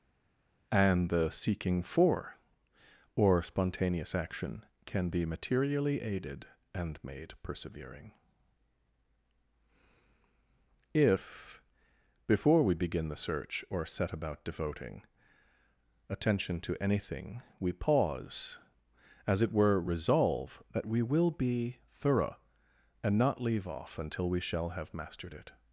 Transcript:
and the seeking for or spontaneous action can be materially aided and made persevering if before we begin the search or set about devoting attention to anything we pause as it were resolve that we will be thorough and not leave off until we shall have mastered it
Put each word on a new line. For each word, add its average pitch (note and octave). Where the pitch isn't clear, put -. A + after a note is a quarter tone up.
and F#2+
the E2
seeking F#2
for B2+
or F#2+
spontaneous F2+
action E2
can F2+
be E2+
materially C#3
aided F2
and E2+
made C#2
persevering C#2+
if -
before D3+
we G2
begin E2
the D2
search -
or F2
set -
about D#2
devoting D2
attention G2
to -
anything G2
we F2+
pause F2
as G2+
it A2+
were G#2
resolve E2+
that -
we A#2
will D#3
be B2
thorough B2+
and G#2
not B2+
leave A2
off -
until E2+
we F2+
shall E2+
have E2
mastered D#2
it -